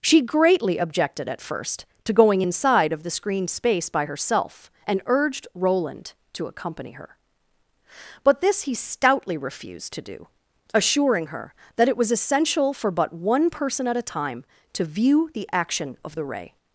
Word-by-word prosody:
She 320 0 +7
greatly 310 - +4
objected 165 -3 -2
at - - -7
first - - -6 0.2
to 225 - -1
going 215 -4 +7
inside 185 - +3
of 155 0 -8
the 170 - -6
screened 190 0 -3
space 210 -9 0
by 150 -2 -1
herself, 145 +10 -3 0.2
and 195 -2 -1
urged 275 +2 0
Roland 185 -2 -2 0.2
to - - -6
accompany - - -10
her; - - -18 1.1
but 280 0 +5
this 395 +1 +2
he 270 -4 -4
stoutly 255 - +1
refused 135 - -10
to - - -9
do, - - -15 0.4
assuring 225 - +3
her 155 +1 -12 0.2
that 235 +2 +5
it 255 - -1
was 240 -1 +1
essential 275 - +2
for 220 -6 -3
but 170 -3 -1
one 225 - +1
person 275 -5 -3
at 240 0 -1
a 240 - -3
time 130 - -6 0.3
to 185 - -2
view 275 - +2
the 210 - -8
action 165 -6 -2
of 155 -1 -12
the 155 -2 -6
ray. 90 -10 -10
215 Hz, 170 wpm, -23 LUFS, 170-270 Hz, 1.1 s, She